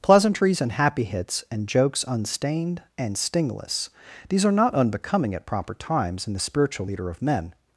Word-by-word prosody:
Pleasantries 195 -2 +6
and 120 - 0
happy 145 -3 +2
hits 90 -3 -3
and 105 -2 -4
jokes 130 +5 +3
unstained 145 +9 -2 0.2
and 110 -7 -4
stingless, 145 -4 -1 0.4
these 195 +1 +3
are 210 - +5
not 220 +5 +4
unbecoming 115 - +1
at 90 - -10
proper - - -5
times 90 +2 -2
in 105 - -5
the 95 - -6
spiritual 140 -3 0
leader 95 -2 -6
of 85 - -12
men. 95 - -1
130 Hz, 170 wpm, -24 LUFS, -, 0.4 s, Pleasantries